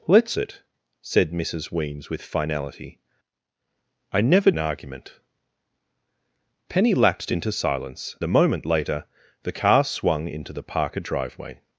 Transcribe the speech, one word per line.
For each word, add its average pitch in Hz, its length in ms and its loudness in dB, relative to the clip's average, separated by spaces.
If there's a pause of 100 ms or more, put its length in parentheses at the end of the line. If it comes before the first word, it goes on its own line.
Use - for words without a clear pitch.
"Let's 226 300 4
it," - 240 -6 (400)
said 85 320 2
Missus 85 380 -4
Weems 73 380 -4
with 78 120 -4
finality. 73 760 -6 (1120)
"I 101 80 4
never 185 300 4
an 110 80 -4
argument." 71 640 -6 (1500)
Penny 214 260 2
lapsed 107 360 4
into 90 220 -2
silence 67 680 -6
a 87 160 2
moment 117 260 2
later 78 400 -2 (380)
the 87 100 -6
car 117 320 4
swung 82 440 -2
into 78 240 -10
the 73 100 -8
Parker 78 380 -4
driveway. 67 600 -6 (180)